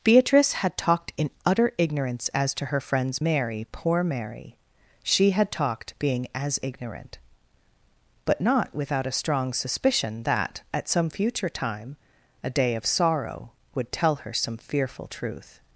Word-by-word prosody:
Beatrice 265 +5 +8
had 185 -5 -1
talked 170 -2 +1
in 150 -2 -1 0.2
utter 230 +7 +4
ignorance 140 -7 0
as 135 0 +1
to 140 - -3
her 140 0 -1
friend's 130 -1 -1
Mary, 120 -9 0
poor 170 +1 0
Mary, 125 -11 -5 0.5
she 195 +1 +5
had 210 +1 +2
talked, 130 -7 -3
being 125 -4 -1
as 140 +2 -1
ignorant; 125 -4 -9 1.1
but - - +1
not - - +2
without 140 -2 -2
a 130 - -3
strong 130 -2 0
suspicion 125 - +1
that, - - -1
at - - -3
some 165 -2 +2
future 210 0 -1
time, 115 0 -6 0.5
a 125 - -2
day 125 -2 +2
of 115 -1 -3
sorrow 160 -8 +1 0.2
would 125 -3 -3
tell 160 -3 +2
her 120 -5 -12
some 115 0 -1
fearful 135 +2 -4
truth. - - -9
140 Hz, 150 wpm, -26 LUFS, 125-170 Hz, 1.1 s, Beatrice